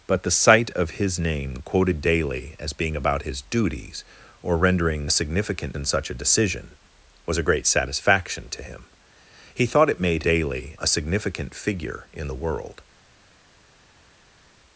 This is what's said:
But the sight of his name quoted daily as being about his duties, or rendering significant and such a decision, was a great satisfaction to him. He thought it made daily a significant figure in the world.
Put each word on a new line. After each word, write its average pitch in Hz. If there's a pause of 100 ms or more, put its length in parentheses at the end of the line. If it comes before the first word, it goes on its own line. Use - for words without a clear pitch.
But 95
the 90
sight 113
of 85
his 90
name 71
quoted 90
daily 76
as 76
being 80
about 71
his 69
duties, 65 (380)
or 90
rendering 82
significant 78
and 71
such 73
a 76
decision, - (500)
was 82
a 82
great 78
satisfaction -
to -
him. - (680)
He 127
thought 147
it -
made 85
daily 76
a -
significant 87
figure -
in 78
the 67
world. 71 (1900)